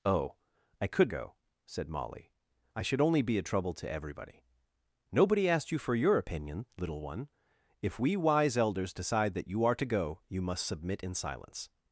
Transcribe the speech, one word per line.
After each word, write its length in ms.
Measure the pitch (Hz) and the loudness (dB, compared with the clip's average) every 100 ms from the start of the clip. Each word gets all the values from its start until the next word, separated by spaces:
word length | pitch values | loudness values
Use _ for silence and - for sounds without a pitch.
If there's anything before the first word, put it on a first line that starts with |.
"Oh, 320 | 101 92 67 - _ _ _ _ | 4 2 0 -8 _ _ _ _
I 80 | 98 | -2
could 260 | - 120 | 2 2
go," 260 | 73 52 _ _ _ - | 2 -8 _ _ _ -12
said 220 | - 76 | -8 -6
Molly; 420 | 76 58 - - _ _ _ _ | -6 -6 -12 -18 _ _ _ _
"I 80 | 113 | -6
should 180 | 95 131 | -2 2
only 200 | 151 160 | 4 4
be 160 | 117 107 | 2 0
a 60 | |
trouble 300 | 85 101 90 | 0 -2 -2
to 140 | 82 - | -6 -6
everybody." 540 | 78 73 - - - _ _ _ _ _ _ _ | -6 -8 -10 -14 -18 _ _ _ _ _ _ _
"Nobody 380 | 123 190 208 180 | 4 4 4 4
asked 220 | 165 - | 2 0
you 80 | 156 | -4
for 160 | - | 0
your 220 | 120 156 175 | 2 4 2
opinion, 480 | - 80 73 78 - - | 0 -6 -6 -8 -8 -6
little 240 | 85 76 | -4 -4
one. 280 | 73 85 143 _ _ _ _ _ | -6 -8 -10 _ _ _ _ _
If 180 | 98 - | -6 0
we 180 | 131 202 | 0 2
wise 400 | 160 151 151 120 | 4 4 4 4
elders 360 | 110 92 92 | 2 2 -2
decide 400 | - 90 110 107 | -4 -2 2 2
that 140 | 87 73 | -2 -4
you 180 | 101 | 2
are 100 | 117 | 2
to 100 | 120 | 2
go, 360 | 131 110 78 78 _ | 0 0 0 -6 _
you 120 | 92 | -4
must 240 | 90 87 | -2 -2
submit 360 | - 82 87 101 | -4 -4 -4 -4
in 140 | 92 | -4
silence." 540 | 90 - 64 50 - - _ _ | -6 -6 -8 -12 -14 -16 _ _